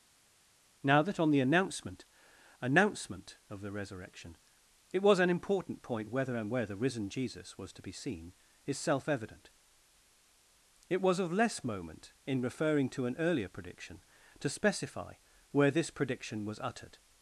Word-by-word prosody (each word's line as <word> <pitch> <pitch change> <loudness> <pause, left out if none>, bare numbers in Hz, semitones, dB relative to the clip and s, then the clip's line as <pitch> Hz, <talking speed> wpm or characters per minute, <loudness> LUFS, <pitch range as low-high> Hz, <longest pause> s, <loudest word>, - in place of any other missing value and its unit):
Now 145 +2 +7
that 200 +1 -3
on 160 -2 +5
the 145 -2 +6
announcement 135 - +1 0.6
announcement 130 - +2
of 105 -2 -12
the 105 0 -9
resurrection 100 -4 -11 0.6
it 185 - 0
was 205 -2 +8
an 180 0 +6
important 175 +1 -1
point 110 -4 -6
whether 130 0 -2
and 110 -3 -4
where 125 -2 -1
the 100 -1 -9
risen 120 -3 -2
Jesus 125 -2 -7
was - - -12
to - - -18
be - - -12
seen, 85 +3 -9 0.3
is - - -3
self - - 0
evident; - - -4 1.4
it 185 +2 0
was 185 0 +4
of 185 -4 -1
less 225 -1 +2
moment, 95 -10 -8 0.2
in 135 -2 0
referring 145 +2 +1
to 130 - -4
an 125 - -3
earlier 165 - +1
prediction, - - -15 0.4
to - - -2
specify - - -1 0.4
where 140 0 +5
this 165 -2 +1
prediction 125 -6 -4
was 105 +1 -8
uttered. - - -9
130 Hz, 155 wpm, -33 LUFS, 105-165 Hz, 1.4 s, was